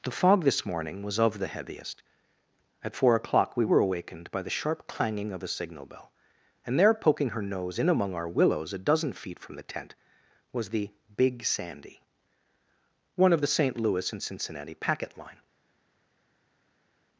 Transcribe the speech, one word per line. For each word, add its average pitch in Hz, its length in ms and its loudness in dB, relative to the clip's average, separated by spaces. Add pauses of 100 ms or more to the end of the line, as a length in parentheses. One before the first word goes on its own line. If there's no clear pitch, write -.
The 131 80 -2
fog 180 340 6
this - 200 2
morning 85 380 -4
was 101 160 -2
of 113 180 4
the 98 80 -2
heaviest. - 560 -10 (840)
At 110 120 -6
four 123 200 6
o'clock 110 400 2
we 120 100 2
were 175 120 4
awakened 87 540 0
by 95 100 -2
the 90 80 -8
sharp - 380 -4
clanging 107 440 -2
of 92 120 -6
a 92 40 -6
signal 82 380 -8
bell, - 260 -20 (540)
and 127 140 0
there, 214 160 6
poking 147 340 2
her 107 120 -4
nose 92 360 -4
in 127 100 2
among 104 280 0
our 85 120 -4
willows, 90 460 2
a 95 60 -6
dozen 151 340 0
feet - 240 -10
from - 200 -14
the 73 60 -12
tent, - 300 -10 (580)
was 107 200 -4
the 104 180 -2 (260)
"Big 127 300 2
Sandy," 78 560 -6 (1120)
one 180 160 6
of 156 120 4
the 139 60 0
Saint 135 300 0
Louis 104 360 0
and 101 100 -8
Cincinnati 78 520 -10
packet - 420 -4
line. - 240 -16 (1800)